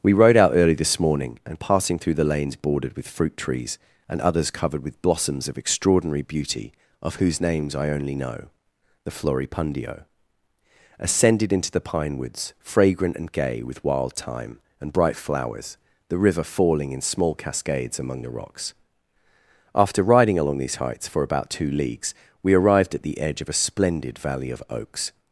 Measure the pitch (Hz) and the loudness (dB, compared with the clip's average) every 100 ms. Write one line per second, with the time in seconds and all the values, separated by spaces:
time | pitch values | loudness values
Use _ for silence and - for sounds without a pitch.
0 | 98 98 113 117 92 87 85 80 78 - | 4 8 8 8 6 6 4 4 0 2
1 | 82 73 64 58 - 82 - 98 - 85 | 2 0 -2 -10 -14 -12 0 0 2 -2
2 | - 78 76 73 71 67 73 71 67 - | -2 0 0 0 -4 -4 -2 -2 -4 -10
3 | - - 78 - - 64 58 - _ _ | -14 -2 -2 -2 -6 -4 -6 -12 _ _
4 | - - 87 82 78 - 80 76 71 - | -10 0 2 2 -2 -4 -4 -4 -8 -2
5 | 90 82 - 69 65 65 - - 95 92 | 0 0 -2 -4 -6 -8 -4 0 4 2
6 | 82 73 - 76 71 55 55 _ _ _ | 2 -4 -4 -6 -4 -8 -10 _ _ _
7 | 80 - 92 78 87 80 73 71 73 73 | -8 0 0 0 -2 -2 -4 -4 -2 -2
8 | 69 69 65 57 - _ _ _ _ _ | -4 -6 -6 -8 -14 _ _ _ _ _
9 | - - 76 65 67 - 78 67 58 - | -14 -4 -2 -2 -4 -4 -4 -4 -8 -12
10 | - _ _ _ _ _ _ _ _ - | -18 _ _ _ _ _ _ _ _ -8
11 | - - 117 110 107 95 - 87 - 80 | -4 4 4 4 2 0 0 -4 -4 -4
12 | 76 69 62 - - _ - - 98 90 | -4 -6 -8 -8 -12 _ 0 6 6 4
13 | 90 - 82 - 67 58 60 - 73 67 | -2 -2 -6 -4 -4 -4 -8 -6 -2 -2
14 | 64 - - 60 57 57 _ _ 73 85 | -2 -6 -10 -10 -10 -16 _ _ -4 2
15 | 82 69 - 71 60 53 - - _ _ | 2 0 -4 -4 -4 -8 -14 -18 _ _
16 | _ 87 101 82 78 - 87 76 71 65 | _ 2 4 4 -4 2 2 2 -2 -6
17 | - - 85 76 76 - - 69 62 - | -6 0 -2 -2 -8 -8 -4 -4 -4 -8
18 | 64 64 60 58 50 - - _ _ _ | -8 -8 -10 -12 -14 -12 -14 _ _ _
19 | _ _ _ _ _ _ _ - 101 - | _ _ _ _ _ _ _ 2 2 2
20 | 95 120 113 90 73 69 65 - 64 58 | 4 6 6 2 0 -2 -4 -4 -6 -6
21 | - 78 67 71 - - 76 71 65 58 | -6 -4 -2 -2 -4 -4 -2 -2 -2 -4
22 | - - _ _ 95 92 101 98 95 - | -10 -10 _ _ 4 6 8 6 4 -2
23 | 78 - 76 71 69 - - - 92 82 | -6 -4 -4 -4 -6 -4 -4 0 0 0
24 | 64 58 76 67 64 62 - 58 53 - | -6 -8 -6 -6 -6 -10 -8 -10 -8 -10
25 | - _ _ | -10 _ _